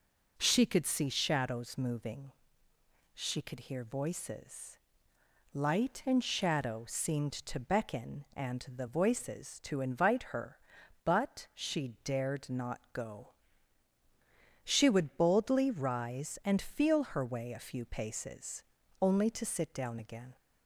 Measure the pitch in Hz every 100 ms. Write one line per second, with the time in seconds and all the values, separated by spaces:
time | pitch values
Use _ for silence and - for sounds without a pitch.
0 | _ _ _ _ - - 226 175 - -
1 | 143 - - 147 127 120 120 - 127 117
2 | 113 135 135 _ _ _ _ _ _ _
3 | _ - - 156 - 123 - 131 113 135
4 | 151 180 - 104 - - - - _ _
5 | _ _ _ _ _ 143 147 175 262 -
6 | - 254 - - 180 156 127 110 117 -
7 | - 151 147 - - - 123 202 220 127
8 | 135 139 139 - 131 123 - 127 123 156
9 | 202 247 - 107 139 - - 143 131 123
10 | 185 247 - 120 110 - _ - - _
11 | - 185 269 - - - - 175 131 110
12 | - 135 135 139 - 127 123 120 _ -
13 | 113 104 - _ _ _ _ _ _ _
14 | _ _ _ _ _ _ - - 285 190
15 | 151 - 170 202 214 262 269 190 131 120
16 | 120 127 151 - 202 196 - - 302 311
17 | 269 151 127 123 120 110 - 127 120 -
18 | 110 - - - - - _ _ _ _
19 | 190 196 220 - 226 - 160 - 123 117
20 | 110 113 123 - _ _